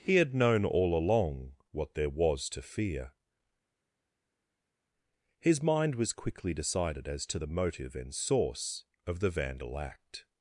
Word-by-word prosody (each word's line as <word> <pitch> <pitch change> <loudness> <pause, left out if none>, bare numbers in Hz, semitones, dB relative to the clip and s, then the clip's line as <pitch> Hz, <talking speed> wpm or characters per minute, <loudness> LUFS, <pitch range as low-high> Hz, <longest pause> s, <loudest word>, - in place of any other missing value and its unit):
He 190 - +4
had 165 -7 +6
known 120 -5 +5
all 90 -3 +3
along 80 - +1 0.2
what - - -5
there 75 - 0
was 70 -2 +1
to - - -8
fear. 70 -11 -5 2.3
His 165 -2 +4
mind 155 -2 +3
was 115 -2 +1
quickly - - -4
decided 80 -8 -1
as 70 -1 -4
to - - -2
the 80 0 -5
motive 85 -8 -3
and 65 +2 -9
source - - 0 0.2
of 90 0 -5
the 100 0 +2
vandal 65 -6 -5
act. 75 -3 -11
85 Hz, 145 wpm, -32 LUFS, 70-115 Hz, 2.3 s, had